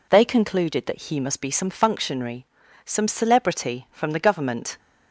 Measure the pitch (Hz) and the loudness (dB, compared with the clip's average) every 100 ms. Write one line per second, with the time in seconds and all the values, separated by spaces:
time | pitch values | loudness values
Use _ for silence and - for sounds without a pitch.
0 | _ 196 240 240 208 185 170 143 - - | _ 6 6 2 2 0 0 -2 -4 -8
1 | - 151 131 - 135 - 190 - 220 202 | -6 -4 -4 -6 -6 -4 -6 0 0 0
2 | - 135 120 120 _ _ _ _ - - | -6 -6 -6 -10 _ _ _ _ -8 -4
3 | 214 - 226 247 185 - 131 123 - - | -2 -2 4 4 2 -4 -6 -8 -12 -8
4 | 156 156 214 185 135 117 - - _ _ | -4 2 2 2 -4 -4 -8 -16 _ _
5 | _ | _